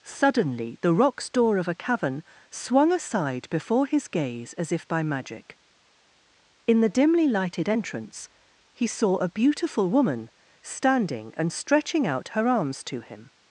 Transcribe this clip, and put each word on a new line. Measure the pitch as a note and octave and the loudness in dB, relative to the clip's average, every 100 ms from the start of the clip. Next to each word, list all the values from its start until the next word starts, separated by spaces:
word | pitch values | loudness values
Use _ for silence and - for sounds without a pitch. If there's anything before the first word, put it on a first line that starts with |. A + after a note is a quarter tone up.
Suddenly | - - C#4 C4 D#3+ A#2+ A#2 - | -18 2 2 4 0 -2 -6 0
the | F3 | 2
rocks | E3+ C4+ - - | 4 4 0 -4
door | B3+ A3+ G3 | 2 2 2
of | F3 | -2
a | |
cavern | E3+ - A#3+ C#3+ C3+ - - _ | -6 -4 -2 -2 -4 -12 -20 _
swung | - - B3+ D#4 | -14 2 4 4
aside | F4+ - G#3+ C#3+ B2+ - | 2 -2 -2 -2 -4 -4
before | D#3+ - A#3 | -4 0 0
his | C#4 D4 - | 2 -2 0
gaze | F3+ C3+ A#2+ A#2+ | -2 -2 -4 -10
as | - E3+ | -8 -4
if | E3+ - | -4 -2
by | D#3+ | -2
magic. | D#3 C#3 - A2 - - _ _ _ _ _ _ _ _ _ _ - | 0 -4 -6 -14 -16 -20 _ _ _ _ _ _ _ _ _ _ 2
In | A3+ | 4
the | A3+ | 4
dimly | B3+ D4+ E4+ D#4 | 4 4 4 2
lighted | G#3 F#3 - - | 2 -2 -2 -2
entrance | A3+ - A#2 G#2+ - - _ _ _ _ | -2 -2 -10 -10 -16 -20 _ _ _ _
he | - A#3 | -6 -4
saw | - G#3 F#3 | 0 0 2
a | F3+ | -2
beautiful | - C4 D4 E4 - F#3 | 2 2 2 -2 0 2
woman | B3+ A#3 A#2 A2+ _ _ _ | 2 2 -2 -8 _ _ _
standing | - - C4+ C4 F#3+ B2 A2 | -16 -2 2 2 0 -4 -8
and | - E3 | -4 -4
stretching | - - C#4+ - E4 | -4 0 0 2 -2
out | G3+ C3 - | 0 -2 -4
her | A3 A#3 | -2 0
arms | B3 C#3+ C3 | 0 -2 -6
to | - B2 | -8 -10
him. | - G#2+ A#2 _ _ | -10 -16 -18 _ _